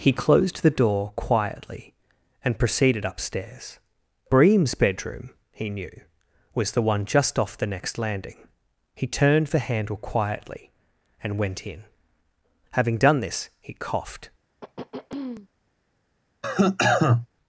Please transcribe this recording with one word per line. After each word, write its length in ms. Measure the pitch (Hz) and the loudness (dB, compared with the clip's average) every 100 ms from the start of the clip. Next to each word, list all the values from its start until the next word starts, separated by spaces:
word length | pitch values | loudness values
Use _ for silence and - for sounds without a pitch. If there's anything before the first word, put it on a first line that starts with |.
He 120 | 143 | 2
closed 520 | 131 - 147 190 - | 2 4 4 4 2
the 160 | 160 147 | 2 4
door 320 | 113 101 104 - | 2 0 -4 -8
quietly, 760 | - 117 104 - - - - _ _ _ _ _ | 0 0 0 -8 -14 -16 -16 _ _ _ _ _
and 160 | 127 110 | -4 0
proceeded 460 | 117 - 131 113 | 0 4 2 2
upstairs. 760 | 95 - - 101 98 123 - - _ _ _ _ _ | -4 -8 -8 -8 -8 -16 -18 -20 _ _ _ _ _
Bream's 420 | 131 170 214 139 | 6 8 6 2
bedroom, 580 | - 107 95 - 57 123 _ _ | 2 0 0 -8 -10 -14 _ _
he 180 | - 110 | -10 -8
knew, 220 | 101 87 - _ _ _ _ _ | -6 -10 -14 _ _ _ _ _
was 160 | - 104 | -4 -2
the 100 | - | 0
one 240 | 110 104 | 0 0
just 320 | 101 143 135 - | 2 0 0 -2
off 200 | 104 - | -4 -4
the 100 | 104 | -6
next 320 | 95 - - | -6 -8 -6
landing. 480 | 113 98 - - - _ _ _ _ | -4 -6 -8 -18 -20 _ _ _ _
He 140 | - 131 | -8 -6
turned 380 | - 143 151 156 | 2 4 4 2
the 120 | 151 | -2
handle 380 | 120 113 104 101 | 0 -4 -4 -8
quietly, 760 | - 117 104 107 - - - _ _ _ _ _ | -4 -2 -2 -6 -10 -16 -18 _ _ _ _ _
and 160 | 107 104 | -6 -2
went 300 | 101 92 104 | -2 -4 -10
in. 160 | 80 - _ _ _ _ _ _ _ _ | -14 -18 _ _ _ _ _ _ _ _
Having 240 | - 117 113 | -2 0 4
done 200 | 135 151 | 4 4
this, 300 | 104 - - _ | -2 -8 -12 _
he 120 | - | -20
coughed. 560 | - - 104 - - - _ _ _ - - - 262 - 277 262 226 196 _ _ _ _ _ _ _ _ _ 571 523 190 190 - - 151 120 120 _ | -14 -6 -6 -6 -16 -20 _ _ _ -20 -16 -14 -16 -12 -10 -10 -12 -16 _ _ _ _ _ _ _ _ _ -8 2 2 2 2 4 4 4 0 _